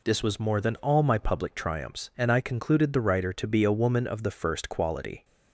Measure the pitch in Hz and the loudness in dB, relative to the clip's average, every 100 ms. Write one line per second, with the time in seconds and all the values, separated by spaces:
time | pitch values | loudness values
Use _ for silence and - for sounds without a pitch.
0 | - 107 110 101 110 107 113 110 135 151 | 0 0 0 -2 -2 0 0 -2 2 2
1 | 147 110 - 92 85 - - 80 62 - | 4 2 2 0 -2 -4 -4 -4 -6 -12
2 | - - 120 123 - 120 - 151 151 143 | -14 -2 2 2 0 -6 0 2 2 2
3 | 107 92 92 92 110 107 104 104 120 123 | 2 2 0 -4 0 2 4 4 2 2
4 | 123 110 110 - 82 80 - - 82 76 | -2 -4 -4 -2 -4 -4 -6 -4 -2 -2
5 | 50 - _ _ _ | -8 -12 _ _ _